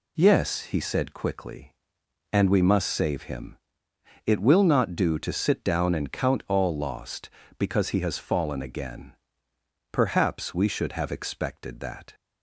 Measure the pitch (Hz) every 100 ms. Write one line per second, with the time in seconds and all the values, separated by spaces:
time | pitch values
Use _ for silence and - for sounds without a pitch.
0 | _ - 185 143 73 - - 87 - 92
1 | 71 - - - 60 57 69 _ _ _
2 | _ _ _ 104 95 95 92 101 - -
3 | 82 69 - 62 57 52 _ _ _ _
4 | _ - - 104 104 180 190 139 98 87
5 | 87 78 - - - 131 - 85 90 82
6 | 71 - 131 131 - 98 92 76 71 58
7 | 57 - - - - _ 101 110 95 98
8 | 87 - - 95 78 69 65 71 65 57
9 | 65 _ _ _ _ _ _ _ _ -
10 | 104 185 117 - - 85 101 - 76 -
11 | 71 73 - - 71 - 65 58 65 55
12 | - _ _ _